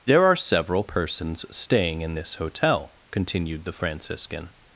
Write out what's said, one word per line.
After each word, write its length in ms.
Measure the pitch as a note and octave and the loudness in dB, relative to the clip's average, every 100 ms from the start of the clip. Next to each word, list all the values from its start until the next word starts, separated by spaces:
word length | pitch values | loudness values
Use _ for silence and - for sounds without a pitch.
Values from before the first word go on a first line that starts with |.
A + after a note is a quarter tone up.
"There 200 | - D3 | 6 6
are 100 | F#3 | 6
several 480 | F3 - F2 D#2+ F2+ | 4 2 2 2 -2
persons 600 | - - E2 - E2 E2+ - | 0 -2 0 -2 -2 -4 -4
staying 500 | - - A#2 F2 D#2+ | -6 2 2 2 -2
in 140 | D#2+ | -4
this 220 | D#2+ - | -6 -8
hotel," 580 | - D#2+ - D#3+ G#2 D2+ _ _ | -6 -6 0 0 0 -4 _ _
continued 560 | G#2+ F#2 F#2 E2 D#2 | -4 -2 -2 -4 -6
the 80 | F2 | -8
Franciscan. 800 | - E2+ D#2 - D#2+ - D#2+ F2 - _ | -4 -4 -4 -8 -6 -6 -8 -10 -18 _